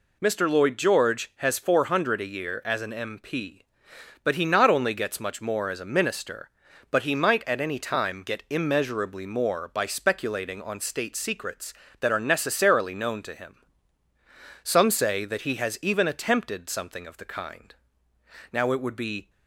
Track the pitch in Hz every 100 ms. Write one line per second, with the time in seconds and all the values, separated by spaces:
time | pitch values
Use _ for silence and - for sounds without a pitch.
0 | _ _ 202 202 170 151 143 117 190 185
1 | 117 117 - _ 135 - - 170 143 185
2 | 139 107 98 98 90 92 110 113 110 113
3 | 113 107 - 135 95 - _ _ _ -
4 | - - 147 147 165 180 247 151 123 110
5 | 101 - 104 - 113 110 98 92 92 151
6 | 160 - - - - _ _ - _ 131
7 | 139 139 180 226 - 123 151 131 - 139
8 | 101 95 95 107 _ 156 156 143 131 117
9 | 101 95 95 113 120 87 87 104 101 -
10 | - 185 120 101 92 95 98 104 - -
11 | 113 - - 214 98 - - - - _
12 | 120 107 120 160 - - 202 139 92 95
13 | 117 110 98 80 87 _ _ _ _ _
14 | _ _ _ - - - - 175 220 -
15 | 113 98 101 107 143 120 117 - 180 202
16 | 175 - - 240 - 95 85 - 87 90
17 | 85 - - - 82 - - - _ _
18 | _ _ _ - - 120 123 131 127 113
19 | 113 104 - _